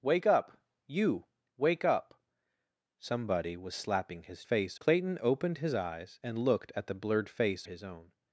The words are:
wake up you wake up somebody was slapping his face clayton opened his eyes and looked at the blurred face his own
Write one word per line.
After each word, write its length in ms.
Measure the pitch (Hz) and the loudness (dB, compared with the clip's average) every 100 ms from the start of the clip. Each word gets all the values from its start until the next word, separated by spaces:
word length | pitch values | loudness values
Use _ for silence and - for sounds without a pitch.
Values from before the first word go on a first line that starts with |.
wake 240 | 127 175 | 2 4
up 360 | 214 156 - - _ _ - | 6 4 2 -20 _ _ -6
you 400 | 160 208 92 - _ _ - | 0 2 0 -4 _ _ 0
wake 280 | 147 170 | 0 2
up 380 | 175 113 - - _ _ _ _ _ _ _ _ | 2 2 -2 -20 _ _ _ _ _ _ _ _
somebody 580 | - 120 110 90 85 87 | -4 -4 0 0 0 -8
was 180 | 92 | -10
slapping 480 | - - 98 - 85 | -10 -2 -2 -2 -12
his 220 | 87 87 | -14 -18
face 380 | - 113 95 - | 0 0 0 -2
clayton 380 | - 175 185 180 | 2 2 0 0
opened 360 | 120 135 175 165 | 2 2 0 -2
his 160 | 156 | -2
eyes 460 | 117 90 82 90 - | -2 -2 -8 -12 -10
and 140 | 120 113 | -6 0
looked 340 | 127 110 - | 2 2 0
at 120 | - - | -8 -6
the 60 | |
blurred 360 | 95 107 107 104 | -6 0 0 -2
face 380 | - 110 92 | -2 0 0
his 200 | - 90 | -10 -12
own 280 | 98 85 85 _ _ | -12 -14 -18 _ _